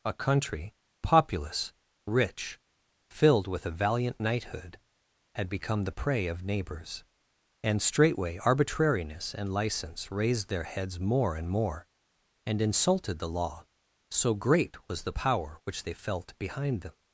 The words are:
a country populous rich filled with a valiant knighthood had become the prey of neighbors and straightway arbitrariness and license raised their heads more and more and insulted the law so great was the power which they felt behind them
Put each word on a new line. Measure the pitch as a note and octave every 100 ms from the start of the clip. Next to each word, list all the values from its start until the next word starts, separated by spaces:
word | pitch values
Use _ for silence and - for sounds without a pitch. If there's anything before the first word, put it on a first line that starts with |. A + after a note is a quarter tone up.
a | A2+
country | - - C#3 - D2+ E2 _ _ _
populous | - D#3+ D3+ E2+ D2+ - - _ _ _ -
rich | A#2 G#2+ - - - _ _ _ _ _
filled | - D3+ A#2+ F#2+
with | F#2 F2+
a |
valiant | E2 G2+ A#2+ B2 -
knighthood | A2 A#2 - - F2 - _ _ _ _ _
had | - F#2+
become | F#2+ - G#2+
the | F#2+
prey | - D3 B2+
of | F2 E2+
neighbors | F#2 G2+ F2+ E2 - - - _ _ _ _ _
and | A2 G#2+
straightway | - - D#3+ - F2 F2+
arbitrariness | A#2 C3 C#3+ - D#3 A2 D#2 E2 -
and | - G2+
license | F#2+ A2 - E2+ - -
raised | G2 A2+ A#2+ G2+
their | F#2
heads | D#2+ - F#2+ F2+
more | F#2 B2+ G#2+
and | D#2+ E2
more | G2+ G#2+ D#2+ - _ _ _ _ _ -
and | G#2+
insulted | G#2+ G#2+ - F#3 - E2
the | E2+
law | F2 E2+ - - _ _ _ _
so | - B2
great | G#2 A#2 E3+ B2 - -
was | F2
the | -
power | - C3+ A2+ D2+ D#2+ -
which | -
they | F#2
felt | E2+ - F#2 - -
behind | F#2+ - C#3+ A2
them | E2+ _ _